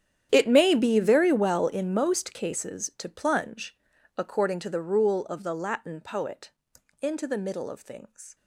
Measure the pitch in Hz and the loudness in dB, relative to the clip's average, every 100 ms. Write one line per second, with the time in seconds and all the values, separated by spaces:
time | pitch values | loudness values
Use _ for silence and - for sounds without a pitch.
0 | _ _ _ - 226 254 370 277 233 220 | _ _ _ 4 8 6 6 4 4 4
1 | 185 269 359 254 196 175 170 190 185 196 | 6 6 6 4 2 2 0 -2 -2 0
2 | 311 370 - - - - - 95 - - | 0 -2 -6 -8 -6 -6 -8 -10 -10 -10
3 | 175 - 294 294 - - - _ _ _ | -16 -4 -2 -2 -4 -12 -16 _ _ _
4 | _ - 180 - 190 180 175 170 170 202 | _ -10 -6 -2 -2 -2 -4 -6 -2 2
5 | 214 190 - 170 185 165 190 226 - 160 | 2 0 -4 -8 -6 -6 -6 -6 -8 -14
6 | - 208 165 - - _ _ _ _ _ | -8 -8 -6 -10 -18 _ _ _ _ _
7 | 285 311 285 233 185 190 - - - - | -6 -6 -6 -6 -4 -6 -8 -12 -16 -18
8 | - - - - | -18 -20 -20 -20